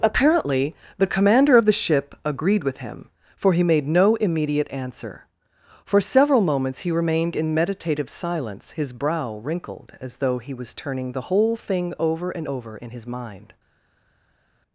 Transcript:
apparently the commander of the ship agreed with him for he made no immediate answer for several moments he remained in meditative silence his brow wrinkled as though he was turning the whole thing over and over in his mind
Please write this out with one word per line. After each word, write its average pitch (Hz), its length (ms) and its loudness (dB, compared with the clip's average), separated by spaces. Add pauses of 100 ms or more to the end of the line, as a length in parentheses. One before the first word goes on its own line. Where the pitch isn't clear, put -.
apparently 185 720 2 (220)
the 196 80 4
commander 240 520 4
of 233 100 8
the 208 80 6
ship - 420 0 (100)
agreed 156 380 0
with 135 140 -2
him 110 320 -12 (260)
for 190 180 2
he 175 100 2
made 156 240 2
no 185 300 4
immediate 147 540 0
answer 127 540 -8 (600)
for 202 140 4
several 269 420 4
moments 135 400 0
he 175 100 -4
remained 165 440 0
in 156 200 0
meditative 160 540 -2
silence 151 640 -6
his 139 200 -4
brow 131 460 -4
wrinkled 120 600 -8
as 127 180 -12
though 127 220 0
he 127 140 -10
was 120 200 -10
turning 131 400 -6
the 127 100 -6
whole 220 340 2
thing 175 420 -4
over 165 320 -2
and 160 160 -6
over 117 320 -8
in 120 140 -12
his 113 160 -12
mind 117 480 -10 (1200)